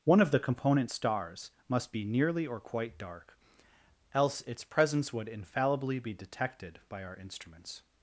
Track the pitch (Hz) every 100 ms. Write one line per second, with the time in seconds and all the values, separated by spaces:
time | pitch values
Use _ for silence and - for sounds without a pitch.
0 | - 190 175 143 - 120 139 143 120 -
1 | 120 107 85 90 - _ _ 123 - 113
2 | 104 120 156 170 151 113 - 117 113 -
3 | 92 87 - _ _ _ _ _ _ _
4 | _ 135 143 - - 120 - - 156 147
5 | 139 117 110 107 98 - 135 139 131 131
6 | 120 92 98 - 131 - 90 82 _ 98
7 | 92 92 95 - 87 82 85 - _ _